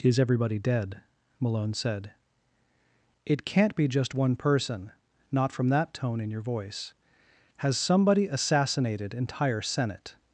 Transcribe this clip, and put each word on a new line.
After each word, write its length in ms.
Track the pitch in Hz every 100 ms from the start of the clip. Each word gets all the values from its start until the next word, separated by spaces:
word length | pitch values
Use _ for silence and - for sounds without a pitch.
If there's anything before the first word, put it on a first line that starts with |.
"Is 140 | 131 120
everybody 380 | 123 123 117 107
dead?" 440 | 123 120 98 - _ _ _ _
Malone 340 | 123 113 107
said. 380 | 107 120 104 104 _ _ _ _ _ _ _ _ _ _ _
"It 200 | - 147
can't 300 | - 185 208
be 120 | - 143
just 280 | 131 127
one 220 | 131 131 120
person, 560 | 147 143 - 107 98 _ _ _ _
not 200 | 135 131
from 180 | - 127
that 240 | 139 165
tone 260 | - 127 117
in 100 | 107
your 120 | 110
voice. 520 | 110 117 98 - - _ _ _ _ _ _ -
Has 200 | 143 127
somebody 500 | - 185 196 202 202
assassinated 840 | 139 - 147 135 - 120 107 101
entire 480 | 120 123 - 143 107
senate? 540 | - - 113 90 - - _